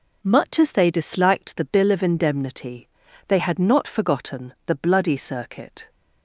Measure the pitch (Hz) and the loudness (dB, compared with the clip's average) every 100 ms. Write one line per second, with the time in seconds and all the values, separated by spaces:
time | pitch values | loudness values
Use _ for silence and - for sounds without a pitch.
0 | _ _ 190 233 - - 311 - 175 165 | _ _ 2 2 2 2 2 4 2 2
1 | - - 185 196 - - 151 196 202 190 | -4 0 2 2 -4 -8 0 2 2 2
2 | 180 170 160 139 135 - 127 123 _ _ | 0 2 0 0 -6 -8 -12 -14 _ _
3 | _ - - 190 165 175 185 262 - - | _ -20 -2 0 0 0 2 2 0 -4
4 | 170 143 - 127 127 _ - 143 170 190 | -2 -2 -4 -12 -12 _ -6 -2 2 0
5 | 175 139 - 127 120 - 120 - - _ | 0 -4 -6 -10 -10 -16 -18 -20 -20 _
6 | _ _ | _ _